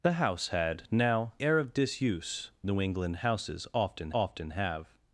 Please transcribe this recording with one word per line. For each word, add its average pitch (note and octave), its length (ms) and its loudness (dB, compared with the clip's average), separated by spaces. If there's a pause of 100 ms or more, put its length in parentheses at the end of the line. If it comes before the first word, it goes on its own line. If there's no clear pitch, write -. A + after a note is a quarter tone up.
The F3 100 4
house B2 340 0
had, E2 420 0
now, A2+ 520 2
air D#3 160 4
of C3+ 160 -2
disuse B2 760 -2 (140)
New G2 140 2
England F2+ 380 0
houses G2+ 540 -2
often F#2 400 -2
often F#2 400 -2
have. E2 360 -4 (280)